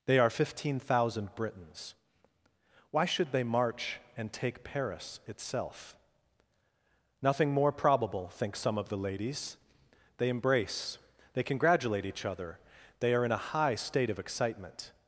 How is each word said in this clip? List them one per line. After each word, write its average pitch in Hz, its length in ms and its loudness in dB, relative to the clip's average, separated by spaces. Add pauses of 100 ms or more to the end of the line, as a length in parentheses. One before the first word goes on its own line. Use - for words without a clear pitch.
They 135 140 6
are 117 100 8
fifteen 143 520 0
thousand 117 560 0
Britons. 98 600 -10 (960)
Why 151 140 2
should 170 260 0
they 127 120 2
march 117 560 0 (180)
and 110 160 -6
take - 300 -4
Paris - 640 -6
itself? - 720 -8 (1200)
Nothing 143 300 2
more 143 200 4
probable, 113 580 2
think - 260 -4
some 110 220 0
of 101 120 -4
the 104 80 -2
ladies. 98 600 -6 (600)
They 123 120 2
embrace; 123 680 0 (360)
they 127 100 0
congratulate 120 640 2
each - 200 -8
other; 90 340 -6 (400)
they 120 140 4
are 120 120 4
in 117 60 0
a 110 60 2
high 151 380 0
state 127 340 0
of 101 100 -2
excitement. 101 720 -6 (160)